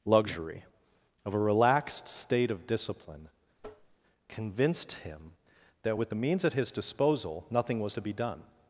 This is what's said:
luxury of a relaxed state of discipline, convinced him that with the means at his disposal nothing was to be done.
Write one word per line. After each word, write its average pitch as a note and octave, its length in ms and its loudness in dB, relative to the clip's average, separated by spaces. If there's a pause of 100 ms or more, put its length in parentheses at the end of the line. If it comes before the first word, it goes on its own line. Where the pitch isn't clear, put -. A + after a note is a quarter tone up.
luxury F#2 600 2 (600)
of G2 80 -4
a G#2 60 2
relaxed A#2 680 4
state A#2+ 440 0
of F2 140 -6
discipline, D#2 640 -6 (1000)
convinced A2+ 640 0
him D#2 400 -14 (500)
that A2 160 0
with A2+ 140 -2
the G#2+ 60 -6
means D3+ 300 0
at C3 100 2
his C3 180 -2
disposal A2 800 -2
nothing A#2 300 0
was G#2 140 -4
to A2 100 -6
be G#2 120 -6
done. G#2 300 -6 (260)